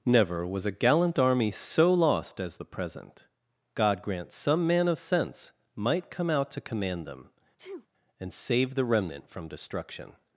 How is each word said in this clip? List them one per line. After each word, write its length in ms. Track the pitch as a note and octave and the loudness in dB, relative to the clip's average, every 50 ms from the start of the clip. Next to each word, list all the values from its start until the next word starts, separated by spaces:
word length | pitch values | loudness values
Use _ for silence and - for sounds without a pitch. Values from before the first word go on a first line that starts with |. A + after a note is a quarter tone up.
| _ | _
Never 420 | A#2+ A#2+ A#2 G2+ E2+ F2 E2+ F2 | 6 6 6 6 4 0 -4 -4
was 180 | F2+ F#2+ G2 F#2+ | -2 -4 -2 -2
a 60 | G#2 | -4
gallant 480 | G2 _ - A#2+ C#3+ E3+ F3 F3 E3 - | -2 _ 4 4 4 4 2 2 2 2
army 320 | C3 C3 B2+ B2+ A#2 G#2+ | 4 4 4 4 2 0
so 420 | G2+ - - - - - D#3+ F3+ F#3 | -2 -6 -12 -2 2 4 4 6 6
lost 460 | F3+ E3+ D3+ A2+ E2 - - - - | 4 4 4 4 2 -2 -6 -8 -8
as 180 | F#2 F2 - | -8 -8 -8
the 100 | - - | -12 -14
present. 640 | _ - - F2+ E2 - - G1+ - _ - _ _ _ _ _ _ _ _ _ _ _ | _ -6 -6 -6 -6 -8 -12 -18 -18 _ -20 _ _ _ _ _ _ _ _ _ _ _
God 260 | - A2 G#2 G2+ F#2+ | 2 2 2 2 0
grant 300 | - G#2 F#2+ F2 E2+ - | -2 -4 -4 -4 -6 -8
some 340 | - - - D3+ D3+ F3 E3+ | -10 -4 0 0 2 2 2
man 220 | E3 F3 F3 F3 | 2 2 2 2
of 100 | F3 E3 | 2 0
sense 540 | - - - F3+ E3+ A#2 C#2+ - - - - _ _ _ _ _ | -2 -2 0 0 0 0 -2 -6 -14 -16 -18 _ _ _ _ _
might 360 | G#2+ G#2 A#2 D3+ F#3 F3+ - | -2 -2 0 0 -2 -4 -8
come 200 | - - F3 E3+ | -6 -4 -2 0
out 220 | D#3 C#3 C#3 - | 0 0 0 -2
to 80 | - C#3+ | -6 -12
command 440 | _ - A#2 G#2+ G2 F#2 F2+ E2+ D#2 | _ -6 -4 -2 -2 -2 -2 -4 -6
them, 260 | C#2+ C#2 C2 C2+ - _ _ _ _ _ _ - F#4 G4 D4 _ _ _ _ _ _ _ _ | -10 -12 -14 -18 -20 _ _ _ _ _ _ -16 -14 -14 -14 _ _ _ _ _ _ _ _
and 120 | F#2+ F#2 | -10 -10
save 440 | - - - - B2+ B2 C3 C3 C3 | -8 -10 -4 0 0 0 0 0 -2
the 80 | C3 C3 | -2 0
remnant 440 | A#2 A#2 G#2+ G2 E2 D2 C#2+ - _ | 2 2 2 2 0 -6 -10 -14 _
from 200 | - F#2 E2 D#2 | -12 -10 -10 -10
destruction. 680 | D#2 D2+ - - - F2+ - - - - - G1+ - _ _ _ _ | -10 -12 -12 -6 -6 -6 -6 -8 -14 -14 -14 -16 -18 _ _ _ _